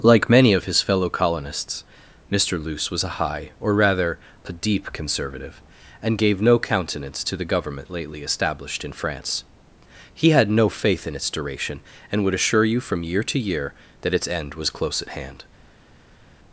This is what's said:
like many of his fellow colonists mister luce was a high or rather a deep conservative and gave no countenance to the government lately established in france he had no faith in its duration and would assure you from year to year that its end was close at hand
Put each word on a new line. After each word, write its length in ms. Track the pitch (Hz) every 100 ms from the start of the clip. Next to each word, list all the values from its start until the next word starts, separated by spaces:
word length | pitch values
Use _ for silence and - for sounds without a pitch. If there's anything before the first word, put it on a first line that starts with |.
like 280 | 113 117 -
many 200 | 120 127
of 120 | 95
his 160 | 98 87
fellow 300 | - 98 90
colonists 720 | - 90 82 71 - - - - - - - -
mister 300 | 101 - 87
luce 320 | 78 76 -
was 140 | 87
a 140 | 92 -
high 340 | 78 76 78 -
or 160 | 113
rather 440 | 101 104 92 87 80 - -
a 80 | -
deep 380 | 85 107 98 -
conservative 680 | - 76 - 69 67 67 - - - - -
and 160 | 113 107
gave 240 | 107 95
no 160 | 110 120
countenance 680 | - 104 82 87 69 -
to 140 | - 87
the 80 |
government 460 | 85 92 78 69 -
lately 320 | 90 76 76
established 600 | 71 - 87 73 78 -
in 100 | 73
france 500 | 73 80 67 - - - - - - - - -
he 160 | - 160
had 180 | 151 104
no 200 | 107 107
faith 360 | - 110 90
in 100 | 82
its 140 | 71 -
duration 540 | - 71 65 - 69 - - -
and 140 | 104
would 80 | 98
assure 320 | 92 - 110
you 140 | 110 117
from 240 | - 90
year 180 | 85 92
to 120 | 117 139
year 380 | 104 80 71 - - -
that 120 | 92
its 140 | 87 -
end 280 | 87 71
was 160 | 80 76
close 320 | - 78 -
at 60 | -
hand 360 | - 67 65 - - - - - - - - - - -